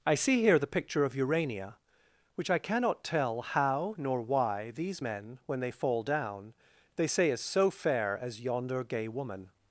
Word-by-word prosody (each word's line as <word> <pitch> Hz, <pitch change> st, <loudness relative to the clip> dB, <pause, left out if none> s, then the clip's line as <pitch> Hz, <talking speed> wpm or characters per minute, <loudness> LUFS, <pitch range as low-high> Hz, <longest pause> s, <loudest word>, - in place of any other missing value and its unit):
I -, -, +5 dB
see 260 Hz, -4 st, +4 dB
here 215 Hz, -7 st, +8 dB
the 140 Hz, -1 st, -1 dB
picture 145 Hz, -2 st, +1 dB
of 135 Hz, -1 st, -4 dB
Urania, 135 Hz, -8 st, -1 dB, 0.6 s
which -, -, -4 dB
I -, -, +5 dB
cannot 230 Hz, +3 st, 0 dB
tell 130 Hz, -7 st, 0 dB
how 145 Hz, -, +1 dB
nor 130 Hz, -4 st, -1 dB
why 115 Hz, -3 st, 0 dB
these 170 Hz, +2 st, -5 dB
men, 115 Hz, -1 st, -7 dB
when 135 Hz, -3 st, -3 dB
they 125 Hz, -1 st, -2 dB
fall 120 Hz, -1 st, -1 dB
down, 110 Hz, -7 st, -3 dB, 0.4 s
they 165 Hz, -, +2 dB
say 170 Hz, +1 st, +4 dB
is 115 Hz, -, -2 dB
so 195 Hz, +9 st, +3 dB
fair 105 Hz, -, 0 dB
as 120 Hz, -3 st, -7 dB
yonder 125 Hz, +1 st, -2 dB
gay 110 Hz, -1 st, -4 dB
woman. 110 Hz, -7 st, -8 dB
130 Hz, 180 wpm, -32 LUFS, 115-155 Hz, 0.6 s, here